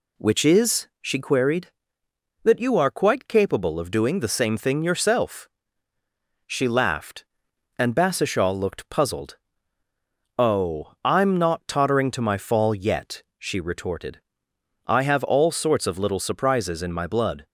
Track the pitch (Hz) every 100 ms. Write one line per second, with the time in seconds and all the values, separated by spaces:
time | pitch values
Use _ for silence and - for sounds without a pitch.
0 | _ _ 107 107 147 185 233 - - _
1 | - - - 139 131 165 - _ _ _
2 | _ _ _ _ 220 - 247 214 139 -
3 | 196 - - 220 202 131 90 82 85 107
4 | 117 185 113 - 113 110 135 143 165 175
5 | - 240 117 - - _ _ _ _ _
6 | _ _ _ _ _ - 127 120 113 76
7 | - - _ _ _ _ _ - 123 117
8 | 185 180 143 123 95 95 95 - - -
9 | 143 76 73 - _ _ _ _ _ _
10 | _ _ _ - 120 101 90 78 - _
11 | 127 170 196 185 165 165 - 143 139 139
12 | 135 120 113 101 - 113 107 104 101 82
13 | - - _ _ - 98 82 85 92 82
14 | 71 - _ _ _ _ _ _ - 120
15 | 139 143 131 135 165 - 160 151 104 90
16 | 101 95 - 101 131 131 90 82 87 85
17 | 85 110 107 71 -